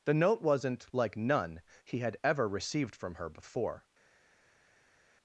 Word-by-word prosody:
The 145 Hz, -, +5 dB
note 185 Hz, +8 st, +5 dB
wasn't 140 Hz, -5 st, +2 dB
like 120 Hz, -4 st, +1 dB
none 105 Hz, -, +1 dB, 0.2 s
he -, -, -4 dB
had -, -, -2 dB
ever 110 Hz, -, +4 dB
received 100 Hz, -, -2 dB
from 90 Hz, -, -8 dB
her 85 Hz, -1 st, -8 dB
before. 75 Hz, -, -6 dB
120 Hz, 135 wpm, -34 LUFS, 90-145 Hz, 0.2 s, The